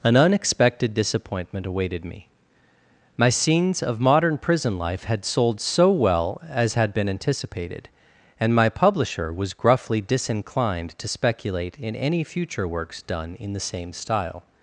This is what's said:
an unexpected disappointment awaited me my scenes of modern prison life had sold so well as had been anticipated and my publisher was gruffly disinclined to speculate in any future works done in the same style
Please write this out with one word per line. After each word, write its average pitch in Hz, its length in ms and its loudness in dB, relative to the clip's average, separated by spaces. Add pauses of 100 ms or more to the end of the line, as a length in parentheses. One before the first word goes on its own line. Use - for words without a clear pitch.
an 120 140 6
unexpected 127 760 2
disappointment 98 720 -4
awaited 90 360 -2
me 87 240 -12 (880)
my 120 120 6
scenes 170 540 2
of 117 160 -4
modern 147 400 4
prison 135 400 0
life 85 240 -4
had 107 200 -2
sold 117 380 0
so 180 300 4
well 92 580 2
as 120 240 0
had 110 180 2
been 101 160 -2
anticipated 95 800 -6 (520)
and 113 160 2
my 113 120 6
publisher 123 640 0
was 92 220 -4
gruffly 117 480 2
disinclined 104 960 -2
to - 100 -10
speculate 95 760 -4
in 110 160 -6
any 156 260 -2
future 160 420 -6
works 82 380 -6
done 85 380 -6
in 101 100 -8
the 98 80 -6
same 87 320 -8
style 87 540 -6 (180)